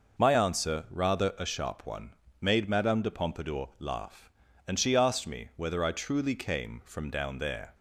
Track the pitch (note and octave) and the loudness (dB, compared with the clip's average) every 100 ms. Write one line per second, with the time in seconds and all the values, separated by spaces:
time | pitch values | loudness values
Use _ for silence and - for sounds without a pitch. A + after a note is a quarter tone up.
0 | _ - B2+ C#3 G2 E2+ - D#2 - F2 | _ 4 6 6 4 2 0 -2 -4 0
1 | F#2 F#2+ G2 - F#2 - C2+ - - G#1 | 2 4 2 0 -6 -2 -4 -6 -10 -10
2 | A1 - - _ F#2+ A2 G#2 G#2 A2 A2 | -12 -20 -20 _ 2 2 2 0 2 0
3 | G#2 - E2+ - D#2 C#2+ C2+ - D2 B1 | -2 -2 -4 -2 -6 -4 -6 -8 -6 -6
4 | G1+ - - _ _ _ - F#2+ B2+ B2+ | -8 -18 -20 _ _ _ -6 0 4 4
5 | B2+ - E2 B1+ A#1 - E2 F2 E2 E2 | 4 2 -6 -10 -12 -6 -2 0 0 -2
6 | - C#3+ C#3 B2 - D2+ A1+ A1+ - - | -2 0 0 -2 -2 -4 -4 -12 -12 -8
7 | D2+ C#2+ C#2 C2 D2 A#1 G#1+ _ | -4 -4 -4 -4 -4 -4 -10 _